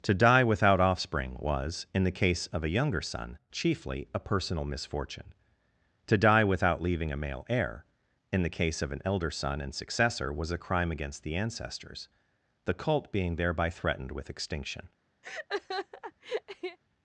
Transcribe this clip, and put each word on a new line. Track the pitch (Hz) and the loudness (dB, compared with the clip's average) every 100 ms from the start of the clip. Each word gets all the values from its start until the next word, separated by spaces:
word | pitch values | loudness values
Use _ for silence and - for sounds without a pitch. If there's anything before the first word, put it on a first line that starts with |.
To | - | 2
die | 98 117 127 | 6 8 8
without | 120 104 104 95 | 6 6 6 6
offspring | 92 90 - 76 64 64 | 6 2 -2 -2 -2 -4
was, | 71 71 71 - - | -2 0 -2 -6 -2
in | 98 92 | 2 2
the | |
case | 90 95 85 - | 4 2 2 -2
of | 82 | -2
a | 78 | 0
younger | 95 147 82 | 0 0 -2
son, | - 60 58 - _ | -4 -8 -10 -14 _
chiefly | - 165 143 - 67 - | -2 0 0 -4 -6 -6
a | 101 | -8
personal | - 98 - 87 | -2 -2 0 -2
misfortune; | 71 69 - 73 67 - - - _ _ _ _ _ _ - | -2 -6 -6 -6 -6 -10 -16 -20 _ _ _ _ _ _ 2
to | 107 | 6
die | 107 110 104 | 8 6 6
without | 92 92 76 | 4 2 2
leaving | 87 85 80 | 0 0 -2
a | 71 | -4
male | 73 65 - | -6 -8 -4
heir, | 120 69 57 _ _ _ _ _ | -2 -2 -6 _ _ _ _ _
in | 95 | 0
the | 85 - | 0 0
case | 85 78 | -2 0
of | 73 | -4
an | 69 | -2
elder | 92 98 82 | -2 0 -2
son | - 69 71 | -2 -4 -4
and | 69 - | -6 -8
successor, | - - 117 - 65 | -8 0 0 0 -4
was | 76 80 | -4 -4
a | 85 | -4
crime | - 90 85 | -2 0 0
against | 76 71 71 | -2 -6 -8
the | 76 85 | -6 -4
ancestors, | 113 - 62 - - - - _ _ _ _ _ | -4 -6 -10 -12 -14 -16 -18 _ _ _ _ _
the | - | -4
cult | 90 - 151 - | -2 0 0 0
being | 101 87 80 | -2 0 0
thereby | 87 87 85 | 0 2 -2
threatened | - 85 - 65 | 0 -2 -2 -6
with | 67 - | -10 -10
extinction. | 64 - 73 - - 87 _ _ _ - - - 403 _ 381 - - - _ - 494 - 392 359 359 _ _ | -12 -8 -8 -8 -12 -14 _ _ _ -16 -14 -8 -8 _ -8 -8 -14 -18 _ -8 -8 -8 -10 -10 -12 _ _